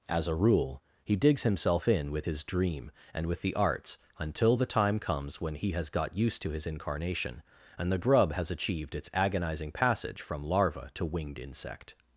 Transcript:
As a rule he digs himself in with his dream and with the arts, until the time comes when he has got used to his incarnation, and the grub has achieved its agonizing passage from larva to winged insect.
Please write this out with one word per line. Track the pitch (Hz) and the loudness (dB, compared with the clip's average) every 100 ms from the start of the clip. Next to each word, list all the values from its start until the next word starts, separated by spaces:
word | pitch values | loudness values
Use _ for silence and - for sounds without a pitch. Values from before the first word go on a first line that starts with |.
| - | -2
As | 85 80 | -2 0
a | |
rule | 80 107 95 67 65 _ _ | 2 4 4 2 -6 _ _
he | - | -2
digs | 104 143 143 | 4 4 4
himself | 117 95 - 87 - | 2 2 2 2 2
in | 95 71 | 2 0
with | 76 | -2
his | 85 76 | -2 -4
dream | - 90 92 73 62 - - | -2 0 0 -2 -8 -16 -10
and | - 82 | -4 -2
with | 82 | -2
the | 95 | -2
arts, | - 95 - - - _ - | 2 2 0 -6 -14 _ -8
until | 78 - 113 120 | -6 2 4 4
the | 127 | 2
time | 117 101 107 | 4 4 2
comes | - 73 71 - | 0 -2 -2 -6
when | 80 | -6
he | 76 104 | -2 -2
has | 85 80 | -2 -2
got | - 80 92 | -2 -4 0
used | 113 - | -2 0
to | 80 | -4
his | 76 80 | -4 -4
incarnation, | 76 - 73 87 87 69 64 - - - - | -6 -4 -4 -2 -2 -4 -8 -18 -20 -20 -4
and | 90 | 0
the | 92 | 2
grub | 104 135 92 | 6 6 6
has | 87 82 | 2 -2
achieved | 85 - 82 76 | -2 -2 -2 -4
its | - - | -6 -4
agonizing | 95 98 92 85 78 76 | 0 2 2 -2 -2 -6
passage | - 127 110 58 - | 0 0 0 -4 -10
from | - 76 | -8 -6
larva | 73 90 92 69 65 | 0 2 2 0 -12
to | - | -6
winged | 85 82 73 67 | -4 -2 -4 -8
insect. | 67 67 64 - - - _ | -10 -8 -10 -12 -16 -20 _